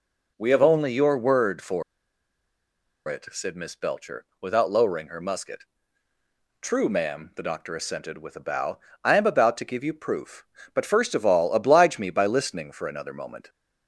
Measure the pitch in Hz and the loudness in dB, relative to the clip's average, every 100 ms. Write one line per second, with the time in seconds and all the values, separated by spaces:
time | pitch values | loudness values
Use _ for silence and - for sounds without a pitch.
0 | _ _ _ _ 113 131 147 156 147 120 | _ _ _ _ 2 6 6 6 2 2
1 | 147 139 117 131 107 87 - 90 - _ | 2 2 2 2 2 -2 -6 -6 -6 _
2 | _ _ _ _ _ _ _ _ _ _ | _ _ _ _ _ _ _ _ _ _
3 | 78 71 - - 98 87 82 - 85 67 | -10 -10 -12 -10 -10 -8 -12 -6 -6 -6
4 | - 62 _ _ 95 113 92 104 113 82 | -10 -14 _ _ -2 0 2 2 2 -2
5 | 78 85 90 92 - - - _ _ _ | -8 -10 -6 -6 -8 -16 -18 _ _ _
6 | _ _ _ _ _ _ - 254 185 92 | _ _ _ _ _ _ -4 -2 0 0
7 | 80 73 78 - 87 78 - 82 - 80 | -2 -8 -14 -10 -8 -8 -8 -10 -8 -10
8 | 80 78 76 80 73 69 76 - _ _ | -10 -14 -14 -12 -8 -6 -6 -8 _ _
9 | - 196 214 139 117 117 - 123 143 160 | 2 4 4 4 2 0 -8 -6 -8 -8
10 | - 90 - - _ _ - - - 214 | -6 -6 -6 -20 _ _ -6 -6 0 0
11 | 240 131 104 90 85 110 107 160 175 - | 2 0 4 4 4 0 6 6 6 2
12 | 95 85 101 131 - 87 76 - 78 73 | -4 0 2 0 -4 -10 -14 -10 -10 -8
13 | 69 69 65 60 - _ _ _ | -12 -12 -14 -14 -20 _ _ _